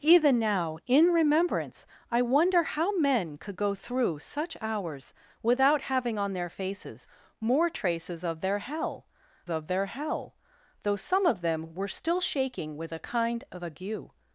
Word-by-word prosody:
Even 305 -6 +7
now, 180 -8 0
in 285 +7 +7
remembrance, 330 0 +2 0.2
I 240 +1 +3
wonder 335 +8 +4
how 335 +6 -1
men 240 - +2
could 200 +5 -9
go 200 +1 0
through 245 -5 -1
such 300 - -5
hours 195 - -4 0.3
without 265 +5 +5
having 250 -5 -1
on 200 -1 -1
their 175 -1 -3
faces 190 +3 -7 0.3
more 265 +10 +3
traces 175 - -3
of 165 -2 -3
their 195 +2 +1
hell 295 +10 -5 0.4
of 160 -2 -3
their 190 +2 +1
hell, 290 +9 -5 0.5
though 205 0 +1
some 375 - +1
of 225 - +3
them 160 -1 -2
were 195 +4 -3
still 335 - -1
shaking 265 - -1
with 165 +2 -7
a 165 - -5
kind 235 +4 -1
of 180 -1 -11
ague. 185 +6 -6
220 Hz, 160 wpm, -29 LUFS, 175-290 Hz, 0.5 s, Even